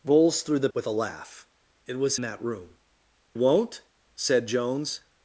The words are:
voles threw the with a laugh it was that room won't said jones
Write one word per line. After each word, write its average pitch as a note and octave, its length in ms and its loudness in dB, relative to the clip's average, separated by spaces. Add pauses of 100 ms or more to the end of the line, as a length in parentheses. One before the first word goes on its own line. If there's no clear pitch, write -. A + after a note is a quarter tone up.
voles D#3 380 4
threw D3+ 180 0
the C3 140 2
with B2 140 -4
a A#2 40 -2
laugh G2 540 -6 (420)
it B2+ 120 -8
was C3+ 220 0
that A2+ 220 -8
room G2+ 340 -8 (560)
won't C#3+ 500 2 (320)
said A#2+ 320 0
jones B2 540 -4 (240)